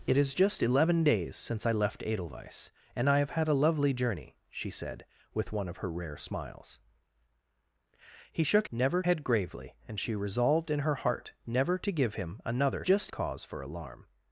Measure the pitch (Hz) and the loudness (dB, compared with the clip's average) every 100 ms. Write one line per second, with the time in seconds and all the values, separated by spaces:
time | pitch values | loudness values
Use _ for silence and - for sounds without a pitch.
0 | - 135 139 - 196 - 117 127 160 170 | 2 2 2 2 2 4 2 4 4 4
1 | 156 107 78 - - 113 117 107 104 - | 4 4 0 -4 -2 0 0 2 0 0
2 | - 104 85 57 - - - _ _ - | -4 -2 -4 -8 -12 -10 -10 _ _ 0
3 | 135 143 143 - 156 143 151 156 143 123 | 2 4 2 0 2 4 4 4 2 2
4 | 123 87 62 _ _ - 101 - 71 - | 0 0 -6 _ _ -8 -6 -4 -6 -6
5 | - _ _ 110 - 107 92 85 95 82 | -12 _ _ -4 -2 -2 -4 -4 -4 -4
6 | 82 73 - 92 71 50 - - _ _ | -6 -6 -6 -6 -6 -10 -16 -18 _ _
7 | _ _ _ _ _ _ _ _ _ _ | _ _ _ _ _ _ _ _ _ _
8 | - - - - 156 208 214 117 127 180 | -20 -20 -10 -2 2 2 2 0 2 2
9 | 180 165 139 113 87 67 67 _ - 107 | 0 0 2 2 0 -8 -12 _ -10 -6
10 | - 107 101 107 123 156 165 147 143 143 | -4 -2 -2 2 2 2 0 -2 -2 0
11 | 123 127 - _ - 120 143 185 - 165 | 0 -2 -8 _ -2 0 2 0 0 0
12 | 120 - 85 101 - 120 139 76 - 202 | 0 0 -6 -6 -4 0 0 0 2 2
13 | - - 80 67 - 73 67 82 71 58 | 2 -2 -4 -4 -8 -8 -6 -8 -8 -12
14 | - _ _ | -20 _ _